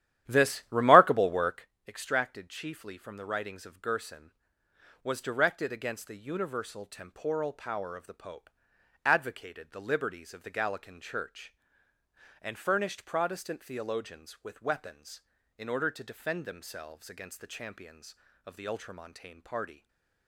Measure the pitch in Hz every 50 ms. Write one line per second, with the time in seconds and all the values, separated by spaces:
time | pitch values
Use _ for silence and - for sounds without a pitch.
0 | _ _ _ _ _ - 120 139 139 135 - - - _ 117 117 120 123 143 175
1 | 170 - 139 117 101 90 85 90 87 87 - - - _ _ _ _ - - -
2 | - - 143 127 127 - - 107 92 87 - - - 156 156 - - 104 92 90
3 | - 117 104 98 98 98 107 104 104 104 95 95 - 92 87 92 - 117 113 110
4 | - - 92 76 78 80 _ _ _ _ _ _ _ _ _ _ - - - _
5 | _ 127 131 127 - 131 120 123 151 175 - - 156 127 120 113 127 120 113 107
6 | - - 110 101 107 131 165 190 196 156 127 120 107 - - 104 101 _ - -
7 | 95 90 _ - - 151 156 156 151 147 139 - - 123 113 104 98 87 87 90
8 | 85 - - - - 98 85 - _ - _ _ _ _ _ _ _ _ _ _
9 | _ 139 156 165 131 127 - - - 90 87 - 80 80 - 98 98 113 147 156
10 | 139 107 87 85 82 - - 87 - 110 92 110 110 104 98 95 - 101 90 85
11 | - - - 113 80 - _ - - - _ _ _ _ _ _ _ _ _ _
12 | _ _ _ _ - - - - - 107 113 - - 180 190 202 202 185 - -
13 | - - - 165 170 170 185 175 - - 160 - - - 131 120 110 110 110 113
14 | 113 - 92 78 80 - - - - 107 104 - 110 139 151 - - 90 76 71
15 | 76 - - - _ _ _ _ _ _ _ - 110 117 120 135 151 156 - -
16 | 123 - 113 - - 156 165 180 151 - 87 87 - - - 90 78 78 78 80
17 | - - 92 90 95 90 - - 120 - - - 120 107 98 - 90 80 80 78
18 | 73 - - _ _ _ _ _ _ 98 92 98 98 101 110 110 - - 95 87
19 | 82 85 85 - - 90 85 82 _ - 123 117 107 85 73 73 _ _ _ _
20 | _ _ _ _ _